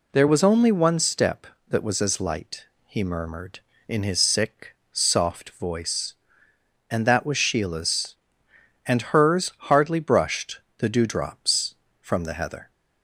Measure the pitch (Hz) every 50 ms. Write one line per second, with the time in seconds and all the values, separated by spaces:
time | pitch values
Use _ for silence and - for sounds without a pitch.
0 | _ _ - 139 139 147 156 143 190 196 220 233 233 233 208 175 165 165 170 165
1 | - - - - 110 87 - _ - - _ _ _ _ - - - 107 95 -
2 | 107 98 92 - 95 87 78 85 - _ - - - _ _ _ _ _ - 117
3 | 101 90 87 82 82 80 80 82 90 92 - - _ _ _ _ _ - 117 107
4 | 101 101 90 - - - - 107 110 - _ _ - - _ _ _ _ _ -
5 | - - - - 87 85 - - - - _ _ - 87 85 85 85 - - -
6 | - - - _ _ _ _ _ _ _ _ _ _ _ _ _ _ _ 117 113
7 | 110 123 123 123 - 147 139 - - - - 117 101 90 82 80 82 - - -
8 | - - - _ _ _ _ _ _ _ _ _ _ _ _ _ _ - 127 120
9 | - - - 156 151 156 170 185 180 - _ _ - - 143 143 151 156 165 165
10 | 151 - 123 95 78 78 - - - - - - _ _ _ _ 123 110 110 120
11 | 117 110 - 90 73 76 - _ _ - - - - - _ _ _ _ _ _
12 | _ - - 92 85 80 80 80 80 71 - - - _ _ _ _ _ _ _